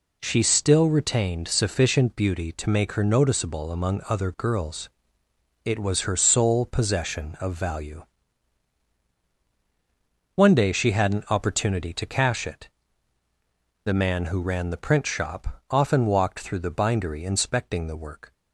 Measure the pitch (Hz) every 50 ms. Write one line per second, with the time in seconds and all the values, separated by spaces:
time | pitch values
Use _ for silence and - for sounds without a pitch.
0 | _ _ _ _ - - - 120 110 - - - - 147 147 156 160 160 156 151
1 | 143 - - 120 101 90 87 85 85 - - - 113 101 - - 131 123 - 143
2 | 127 113 - - 104 101 90 - 82 82 - - - 113 104 104 104 - - 110
3 | 104 101 107 123 143 135 113 - - 85 85 78 78 80 85 87 87 92 98 -
4 | - - 113 98 95 92 - - - 117 117 101 82 76 78 - - - _ _
5 | _ _ _ _ _ _ _ _ _ _ _ _ _ 110 110 107 101 98 92 -
6 | - - 92 90 - - - 127 117 117 117 120 120 - - - 113 101 101 87
7 | 82 - - 78 76 78 87 - 95 95 87 82 92 85 80 78 76 73 78 82
8 | - _ _ _ _ _ _ _ _ _ _ _ _ _ _ _ _ _ _ _
9 | _ _ _ _ _ _ _ _ _ _ _ _ _ _ _ _ _ _ _ _
10 | _ _ _ _ _ _ _ - 196 202 185 123 101 95 90 - - 120 95 113
11 | 104 98 101 104 - - 107 101 - 107 - - - 107 95 90 82 85 85 -
12 | 104 - - - 135 127 110 - - - - _ - - _ _ _ _ _ _
13 | _ _ _ _ _ _ _ _ _ _ _ _ _ _ _ _ _ 107 98 98
14 | 95 92 90 87 87 82 95 92 87 92 92 90 87 87 85 - - - 147 147
15 | - - - - 82 - 87 - - - - - _ _ 131 135 143 - 156 135
16 | 120 107 101 98 92 92 _ - - - 104 92 87 87 78 - 104 110 120 117
17 | 90 80 76 76 85 95 98 95 - - - 120 - _ - 87 82 80 78 78
18 | 78 76 76 _ - _ _ _ _ _